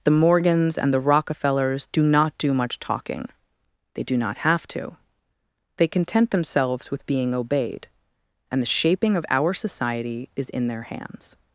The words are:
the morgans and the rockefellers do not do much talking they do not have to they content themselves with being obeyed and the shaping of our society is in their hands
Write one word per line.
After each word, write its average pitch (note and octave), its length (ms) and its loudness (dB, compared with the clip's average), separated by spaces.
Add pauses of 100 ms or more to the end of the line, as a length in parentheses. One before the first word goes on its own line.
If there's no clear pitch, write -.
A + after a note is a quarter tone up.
the D#3 80 4
morgans E3+ 680 4
and C#3 120 2
the C3+ 80 2
rockefellers C#3 920 0
do D#3 100 2
not D3+ 380 4
do C#3+ 160 0
much B2 240 -2
talking - 480 -6 (680)
they - 80 -6
do B2 160 -2
not A2+ 220 -2
have E3 300 0
to - 280 -10 (800)
they E3 120 2
content A3+ 420 0
themselves C3 600 0
with - 180 -6
being B2+ 260 0
obeyed B2 540 -2 (640)
and C3 100 0
the A#2+ 60 -2
shaping F#3 480 0
of E3+ 140 -2
our D3+ 240 2
society A#2+ 840 -6
is C3+ 140 -6
in B2 180 -2
their A2+ 160 -4
hands - 540 -14 (160)